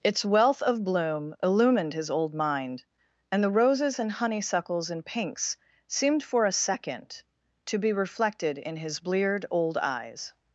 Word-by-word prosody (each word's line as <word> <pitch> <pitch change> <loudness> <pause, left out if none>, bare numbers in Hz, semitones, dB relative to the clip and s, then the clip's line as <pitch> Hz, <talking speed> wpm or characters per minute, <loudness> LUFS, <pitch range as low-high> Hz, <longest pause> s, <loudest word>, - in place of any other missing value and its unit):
Its 210 0 +2
wealth 225 +7 +5
of 235 -4 +1
bloom 160 -5 -2
illumined 200 -3 +4
his 160 0 -5
old 160 -1 -1
mind, 140 -4 -2 0.5
and 200 +1 +2
the 200 - +3
roses 265 +5 +3
and 220 -2 -1
honeysuckles 185 -7 -2
and 165 -1 -7
pinks 230 -1 -3 0.3
seemed 285 +1 +2
for 235 -4 +2
a 200 - +2
second - - -2 0.4
to 215 - -2
be 220 +1 +1
reflected 195 -5 -1
in 160 +2 -8
his 155 -2 -6
bleared 195 +2 0
old 165 -2 0
eyes. - - -5
195 Hz, 155 wpm, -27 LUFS, 160-225 Hz, 0.5 s, wealth